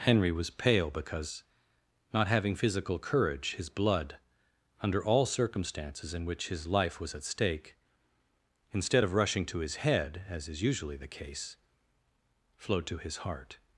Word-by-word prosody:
Henry 110 -8 +7
was 85 +1 -2
pale 95 -3 +4
because, 75 +1 -6 0.7
not 110 -2 +3
having 100 -3 +3
physical 100 -4 0
courage, 70 -4 +1
his 85 -4 -6
blood, 95 -5 +1 0.7
under 100 0 0
all 125 +5 +6
circumstances 90 - -2
in 85 -1 -5
which 85 0 -3
his 85 -4 -6
life 95 -1 +2
was - - -6
at - - -11
stake, 80 -1 -1 1.0
instead 100 +6 +4
of 95 -4 +1
rushing 100 -3 +3
to 90 - -5
his 80 -2 -4
head, 75 +5 +2
as 80 -3 -7
is 80 +4 -8
usually 100 - 0
the 65 -1 -13
case, - - -8 1.0
flowed - - -1
to - - -4
his - - -7
heart. - - -8
90 Hz, 150 wpm, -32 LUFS, 80-105 Hz, 1.0 s, Henry